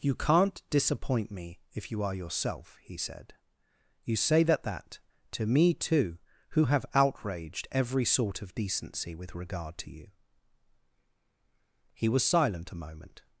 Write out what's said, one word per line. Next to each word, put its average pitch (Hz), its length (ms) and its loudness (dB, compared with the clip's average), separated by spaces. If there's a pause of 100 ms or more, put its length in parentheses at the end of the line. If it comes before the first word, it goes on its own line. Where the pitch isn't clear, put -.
"You 139 140 2
can't 180 560 2
disappoint 131 580 0
me 90 300 -10 (140)
if - 180 -8
you 107 100 -2
are 98 140 -2
yourself," 87 680 -6
he 87 160 -12
said. - 380 -10 (680)
"You 113 120 -2
say 156 260 4
that 160 220 2
that! - 340 -6 (360)
To 113 120 -2
me, 151 300 6
too, 104 420 0 (320)
who 156 160 4
have 131 320 0
outraged 98 760 -2
every 131 340 0
sort 107 360 0
of 95 140 -10
decency - 580 -6
with 87 220 -10
regard 85 420 -8
to - 140 -12
you?" 78 200 -16 (1800)
He 113 160 0
was 123 140 4
silent 107 480 2
a 87 100 -8
moment. 78 400 -14 (180)